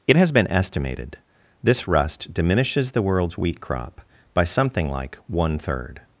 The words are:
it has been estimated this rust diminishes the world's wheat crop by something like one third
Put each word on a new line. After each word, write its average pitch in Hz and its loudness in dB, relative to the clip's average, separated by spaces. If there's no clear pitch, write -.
it 135 6
has 175 6
been 123 2
estimated 67 -2
this 123 2
rust 76 0
diminishes 127 0
the 113 0
world's 92 0
wheat 87 -2
crop - -8
by 87 2
something 92 0
like 67 -6
one 80 0
third 67 -8